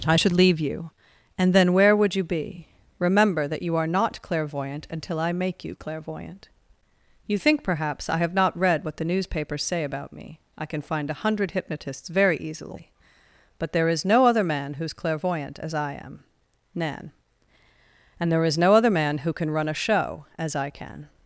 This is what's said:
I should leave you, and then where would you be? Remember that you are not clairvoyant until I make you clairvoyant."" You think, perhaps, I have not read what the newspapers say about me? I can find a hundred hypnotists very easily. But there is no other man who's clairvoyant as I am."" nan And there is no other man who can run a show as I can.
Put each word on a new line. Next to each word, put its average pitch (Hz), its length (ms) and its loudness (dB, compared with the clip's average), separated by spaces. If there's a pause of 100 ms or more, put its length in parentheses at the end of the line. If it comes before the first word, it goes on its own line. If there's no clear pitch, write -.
I 160 100 4
should 175 180 4
leave 180 280 6
you, 156 300 -4 (460)
and 185 160 4
then 180 200 6
where 202 220 6
would 208 200 2
you 190 80 -2
be? 165 440 -6 (320)
Remember 180 480 4
that 156 160 -4
you 165 140 -2
are 160 100 0
not 190 340 0
clairvoyant 147 680 -4
until 160 280 -6
I 170 140 0
make 180 300 -4
you 160 120 -8
clairvoyant."" 160 760 -12 (800)
You 208 100 0
think, 302 260 2
perhaps, 151 460 -2
I 165 80 0
have 170 160 0
not 190 240 2
read 170 300 0
what 156 120 -6
the 156 80 -4
newspapers 170 600 -4
say 170 200 -2
about 139 280 -8
me? 151 280 -16 (160)
I - 80 -8
can 151 160 -6
find 147 300 -4
a 147 40 -4
hundred 208 360 -2
hypnotists - 580 -8
very 185 300 2
easily. - 500 -12 (720)
But 165 140 -4
there 165 160 2
is 165 160 -2
no 240 220 6
other 226 180 4
man 143 300 -4
who's 156 180 -6
clairvoyant 156 680 -4
as 160 160 -6
I 147 200 -4
am."" - 260 -14 (540)
nan 156 380 -6 (1080)
And 170 100 0
there 160 140 4
is 160 120 2
no 180 180 6
other 226 160 6
man 151 280 0
who 151 140 -4
can 156 180 -4
run 156 180 -2
a 156 60 -6
show 156 520 -2 (120)
as 160 160 -6
I 143 160 -4
can. 147 380 -16 (160)